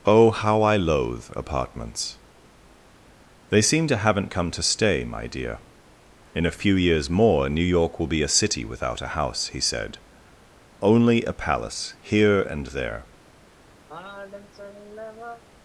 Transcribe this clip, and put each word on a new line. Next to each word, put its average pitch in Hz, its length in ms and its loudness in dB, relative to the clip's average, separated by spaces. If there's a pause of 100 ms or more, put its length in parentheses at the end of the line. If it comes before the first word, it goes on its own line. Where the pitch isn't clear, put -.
"Oh, 110 260 8
how 107 320 0
I 107 140 4
loathe 65 580 0
apartments!" 62 800 -8 (1300)
"They 101 120 4
seem 160 260 2
to 135 100 0
haven't 101 340 0
come 87 200 -2
to 82 120 -6
stay, 87 400 0
my 58 240 -10
dear. 58 320 -8 (760)
In 85 120 -2
a 82 60 2
few 98 240 2
years 82 340 2
more 85 400 4
New 78 140 0
York 85 360 2
will 82 80 -2
be 78 160 0
a 69 40 0
city - 380 0
without 58 360 -8
a 65 80 -8
house," 67 380 -4
he - 120 -10
said. - 400 -6 (840)
"Only 117 420 4
a - 100 -4
palace - 680 -4
here 107 400 2
and 71 260 -6
there." 60 380 -8 (2500)